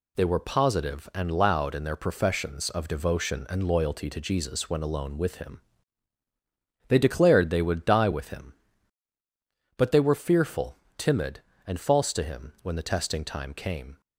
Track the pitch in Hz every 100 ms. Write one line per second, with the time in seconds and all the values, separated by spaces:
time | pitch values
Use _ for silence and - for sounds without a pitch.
0 | _ - 90 87 - 139 139 95 73 69
1 | - 95 87 82 101 82 71 73 76 78
2 | 95 - 101 - 78 71 - 87 78 78
3 | 85 85 - 69 65 95 92 85 76 73
4 | 71 76 76 95 71 - - 82 76 76
5 | 69 73 90 - - - _ _ _ _
6 | _ _ _ _ _ _ _ _ _ 127
7 | 131 - 175 120 85 85 85 82 - 107
8 | 107 73 - 71 67 _ _ _ _ _
9 | _ _ _ _ _ _ _ - 127 147
10 | 143 143 - 170 156 - 65 - _ -
11 | - 127 67 71 _ _ - 92 - 143
12 | 135 - 76 65 76 _ 92 82 - 90
13 | - 78 76 76 69 - 101 80 64 71
14 | _